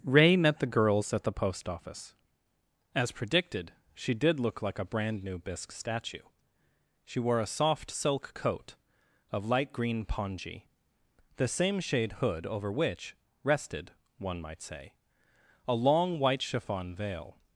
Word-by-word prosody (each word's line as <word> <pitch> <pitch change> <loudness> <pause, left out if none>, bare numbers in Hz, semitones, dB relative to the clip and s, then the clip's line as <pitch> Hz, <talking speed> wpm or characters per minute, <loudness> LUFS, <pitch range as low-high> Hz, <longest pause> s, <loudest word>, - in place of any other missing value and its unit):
Ray 150 +7 +10
met 155 -4 +5
the - - +1
girls 110 -4 +3
at 110 - 0
the 110 - 0
post 95 -2 -3
office. - - -10 0.8
As 120 - +2
predicted, 170 - 0 0.2
she 125 - -2
did 150 +6 +3
look 115 -5 -2
like 100 -1 -4
a 95 - -2
brand 110 0 -2
new 95 -1 -6
bisque 85 0 -8
statue. - - -5 0.8
She - - -5
wore 120 -1 +3
a 110 - 0
soft 150 +7 +1
silk 140 -3 -1
coat, - - -3 0.6
of 105 0 -3
light 125 +4 +2
green 115 -2 -2
pongee, 95 -2 -6 0.7
the 130 - +1
same 185 +9 +1
shade 120 - 0
hood, 85 -5 -2
over 105 -2 -4
which - - -2 0.3
"rested," - - 0 0.3
one 90 -3 -6
might 80 0 -12
say, - - -12 0.7
a 125 - +2
long 160 +8 +4
white 135 -1 +3
chiffon 95 -9 -3
veil. 95 -4 -7
115 Hz, 150 wpm, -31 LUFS, 100-140 Hz, 0.8 s, Ray